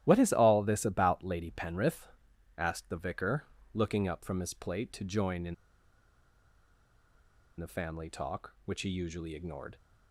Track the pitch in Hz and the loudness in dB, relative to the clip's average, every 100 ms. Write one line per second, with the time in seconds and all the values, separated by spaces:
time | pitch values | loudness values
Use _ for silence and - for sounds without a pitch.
0 | - 208 240 - 113 107 104 104 110 95 | 6 6 6 8 8 8 4 0 0 4
1 | 92 85 92 85 85 - 82 85 139 - | 4 4 -2 -4 -6 -8 -6 0 0 0
2 | - - _ _ _ - 85 - - 90 | -18 -20 _ _ _ -2 -2 -2 -8 -6
3 | 90 - 92 147 - - - 110 107 107 | -6 -2 -2 -2 -6 -20 -10 -2 0 2
4 | 95 80 - 95 87 - - 90 - - | 0 -4 -4 -4 -4 -8 -6 -6 -6 -8
5 | 98 107 95 90 87 85 _ _ _ _ | -4 -2 0 -2 -6 -10 _ _ _ _
6 | _ _ _ _ _ _ _ _ _ _ | _ _ _ _ _ _ _ _ _ _
7 | _ _ _ _ _ - 82 - 82 82 | _ _ _ _ _ -12 -8 -6 -6 -6
8 | 80 - 71 95 - _ - 98 101 92 | -10 -8 -6 -6 -10 _ -8 -6 -4 -4
9 | 85 85 82 76 85 69 - - _ _ | -4 -6 -8 -8 -8 -10 -12 -16 _ _
10 | _ | _